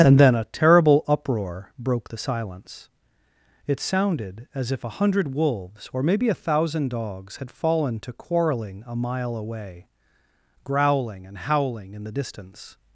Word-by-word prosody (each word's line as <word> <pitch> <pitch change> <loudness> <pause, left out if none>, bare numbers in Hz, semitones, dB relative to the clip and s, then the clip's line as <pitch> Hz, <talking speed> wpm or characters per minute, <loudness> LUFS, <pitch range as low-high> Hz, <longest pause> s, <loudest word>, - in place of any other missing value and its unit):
And 135 0 +9
then 135 -3 +10
a 115 -2 -1
terrible 155 -1 +7
uproar 105 -11 -2
broke 120 -2 -3
the 115 - -10
silence. 110 -7 -7 0.8
It 140 -2 0
sounded 150 - -2
as 130 -2 -3
if 135 - -4
a 120 - -8
hundred 195 -8 +1
wolves 110 - -3
or 130 - -2
maybe 200 - +2
a 215 - +2
thousand 155 -2 0
dogs 100 -5 -7
had 135 -2 -10
fallen 155 -8 -1
to 125 +3 -11
quarreling 120 - -2
a 120 - -9
mile 120 0 -3
away, 105 -5 -9 0.7
growling 135 -9 0
and 100 +1 -15
howling 120 -5 -2
in 105 0 -11
the 110 - -9
distance. 105 -6 -9
125 Hz, 155 wpm, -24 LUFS, 105-150 Hz, 0.8 s, then